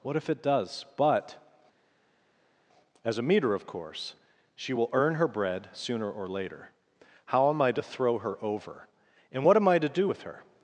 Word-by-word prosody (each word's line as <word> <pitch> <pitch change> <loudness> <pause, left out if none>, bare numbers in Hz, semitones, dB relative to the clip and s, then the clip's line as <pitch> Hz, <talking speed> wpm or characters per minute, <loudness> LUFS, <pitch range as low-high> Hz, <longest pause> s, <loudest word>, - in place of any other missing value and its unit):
"What 140 +4 -6
if 155 +1 -3
it 155 - -1
does? 140 -2 -1
But, - - +2 1.7
as 115 0 -2
a 120 - -2
meter 190 - +4
of 95 - -8
course, - - -9 0.4
she 130 - -5
will 115 -2 0
earn 145 +5 +3
her 165 0 +3
bread 95 -3 -4
sooner 110 -4 -4
or 95 -3 -9
later. 95 -1 -8 0.5
How 135 +3 +4
am 150 -1 +1
I 125 -2 +5
to - - -3
throw 120 -2 -1
her - - -6
over? 105 -3 -7 0.4
And 130 +5 0
what 200 - +9
am 205 -3 +4
I 180 -2 +7
to 150 -3 +1
do 185 +7 +1
with - - -3
her?" - - -14
130 Hz, 185 wpm, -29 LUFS, 105-155 Hz, 1.7 s, what